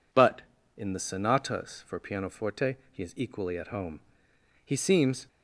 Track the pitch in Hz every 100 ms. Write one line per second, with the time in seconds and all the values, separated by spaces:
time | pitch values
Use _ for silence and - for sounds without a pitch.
0 | _ - 120 - - _ _ - 101 92
1 | - 95 104 135 - 101 - - - 92
2 | - 101 95 - 107 - 135 131 _ -
3 | 87 - 120 - 90 87 82 107 87 78
4 | _ _ _ _ _ _ _ 139 - 190
5 | 131 127 - _